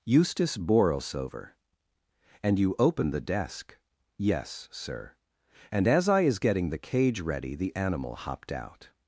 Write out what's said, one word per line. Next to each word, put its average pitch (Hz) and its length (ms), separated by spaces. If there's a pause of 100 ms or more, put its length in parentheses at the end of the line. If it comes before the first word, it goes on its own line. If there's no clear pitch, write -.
Eustace 160 520
Borlsover." 76 920 (880)
"And 101 160
you 95 220
opened 87 340
the 71 80
desk?" - 560 (400)
"Yes, 98 540
sir; 55 420 (580)
and 101 160
as 170 200
I 196 140
is 131 180
getting 95 300
the 78 80
cage 127 440
ready 71 340
the 90 200
animal 78 400
hopped - 360
out." 60 380 (200)